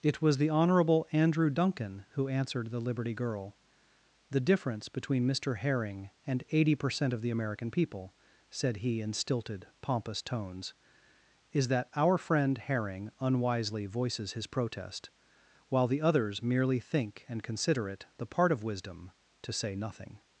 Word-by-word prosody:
It 150 -1 +2
was 155 -3 +5
the 150 +2 +4
Honorable 165 0 +5
Andrew 160 0 +4
Duncan 120 - -1
who 135 -1 0
answered 130 -3 -2
the 120 - -3
Liberty 120 -1 -3
Girl. 105 -4 -5 0.8
"The 135 - +3
difference 130 - +1
between 130 -1 0
Mister 135 0 0
Herring 110 -7 -2 0.2
and 130 -2 -2
eighty 155 -1 +6
percent 140 -1 0
of 120 - -3
the 120 - -1
American 115 0 -3
people," 100 - -2 0.3
said 120 -5 -1
he 115 +1 -1
in 110 0 -4
stilted, 110 -5 -3
pompous 115 -5 -2
tones, 95 -6 -6 0.8
"is 140 -3 +3
that 125 -1 0
our 170 +5 +5
friend 145 -5 +2
Herring 110 -5 -3
unwisely 120 -5 +1
voices 115 -1 -3
his 110 -3 -6
protest, 125 -4 -5 0.6
while 130 -1 +4
the 135 +4 0
others 125 -11 +3
merely 130 +1 +2
think 115 -3 -3
and 115 -3 -7
consider 115 +1 0
it 95 0 -10
the 120 - -6
part 175 +5 +3
of 130 -9 0
wisdom 95 -4 -8 0.3
to - - -7
say 105 -4 -2
nothing." 105 +1 -9
125 Hz, 155 wpm, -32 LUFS, 110-140 Hz, 0.8 s, eighty